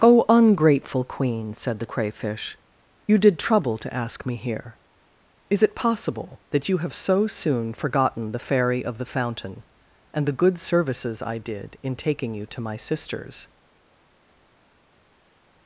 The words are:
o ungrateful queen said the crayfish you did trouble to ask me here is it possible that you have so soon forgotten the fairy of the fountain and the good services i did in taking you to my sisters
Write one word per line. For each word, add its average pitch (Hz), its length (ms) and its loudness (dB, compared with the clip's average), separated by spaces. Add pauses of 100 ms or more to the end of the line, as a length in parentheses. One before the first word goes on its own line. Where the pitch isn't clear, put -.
o 233 240 8
ungrateful 160 760 6
queen 113 500 -4
said 113 260 -6
the 117 60 -4
crayfish 107 720 -4 (500)
you 214 100 6
did 196 200 6
trouble 139 400 0
to - 160 -8
ask 120 320 -6
me 123 100 -2
here 117 440 -8 (720)
is 208 120 2
it - 140 2
possible 185 760 -4
that - 200 -2
you 185 80 2
have 160 160 -4
so 196 340 0
soon 117 460 -2
forgotten 127 580 -2
the 117 80 -6
fairy 123 440 0
of 117 140 -6
the 123 80 -6
fountain 113 580 -6 (500)
and 151 120 -2
the 143 60 0
good 175 280 2
services 131 640 -2
i 113 160 -6
did 104 460 -10
in 131 120 -4
taking 135 380 -4
you 104 140 -8
to - 140 -10
my 110 160 -6
sisters - 720 -6 (2250)